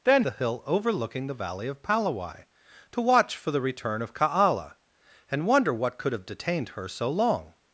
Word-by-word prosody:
Then 265 0 +7
the - - -1
hill 120 -2 -3
overlooking 160 - -1
the 140 - -4
valley 100 -1 -6
of 140 0 -7
Palawai 210 +1 -1 0.5
to 240 - -2
watch 245 -2 +5
for 160 - -4
the 145 -2 +1
return 125 -4 -3
of 115 - -7
Kaala, 180 +5 +3 0.6
and 145 +6 -1
wonder 265 - +5
what 125 +2 -2
could 140 - -2
have 110 -6 -5
detained 170 - -3
her 95 -1 -9
so 95 - -3
long. - - 0
140 Hz, 185 wpm, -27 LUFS, -, 0.6 s, Then